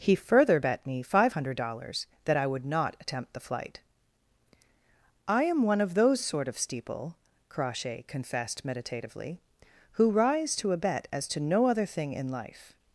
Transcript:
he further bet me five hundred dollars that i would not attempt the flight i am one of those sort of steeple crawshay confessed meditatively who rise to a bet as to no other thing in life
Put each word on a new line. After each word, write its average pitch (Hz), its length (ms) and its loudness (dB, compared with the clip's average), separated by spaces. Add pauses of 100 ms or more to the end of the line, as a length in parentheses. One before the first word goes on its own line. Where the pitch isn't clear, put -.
he 196 140 6
further 226 440 4
bet 135 300 -2
me 127 160 -4
five 220 300 4
hundred 131 260 -6
dollars 120 480 -8 (200)
that 151 120 2
i 139 100 2
would 135 200 -4
not 147 340 -2
attempt - 320 -10
the - 80 -12
flight - 400 -10 (1500)
i 226 180 2
am 330 200 2
one 208 160 4
of 196 140 0
those 247 260 6
sort 139 300 -4
of 117 100 -8
steeple - 560 -6 (320)
crawshay 123 580 -6
confessed 123 600 -8
meditatively 123 760 -8 (520)
who 226 200 4
rise 277 460 2
to 196 160 0
a 175 40 0
bet 170 360 -2
as 135 160 -6
to - 100 -4
no 180 280 4
other 220 180 2
thing 151 260 -6
in 131 160 -4
life - 460 -10 (200)